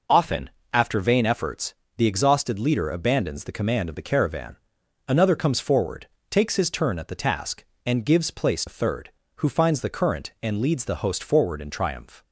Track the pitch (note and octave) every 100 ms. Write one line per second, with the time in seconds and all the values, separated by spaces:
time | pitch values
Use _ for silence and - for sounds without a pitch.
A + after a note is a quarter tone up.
0 | - D#3+ - F2 D2+ _ _ A#2+ A#2 G#2+
1 | F#2 B2 A2 A#2 D2+ - - _ _ -
2 | A2+ F#2+ C#3 C#3 - G2+ B2+ B2+ D#2 E2+
3 | G2+ C3+ E2+ D2 - - G#2 A#2+ E2+ D2
4 | - C#3 F2 D2+ A#1+ - _ _ _ _
5 | - C#3 F#3+ E3+ D3+ B2 - C3+ F#2 -
6 | - _ _ G3 A3 - F3 - D3 F2
7 | - F#2 C3+ E2 - - _ _ - B2
8 | A2 E3+ D#3+ - C#3 E2+ - - A2+ C2
9 | - _ _ - D3 - E3 D3 - -
10 | F3 D#2+ - _ A2+ G#2 C3+ D#3 - E2+
11 | G2+ - - D3+ G2 D2+ D2 - F2 B1+
12 | A1 - _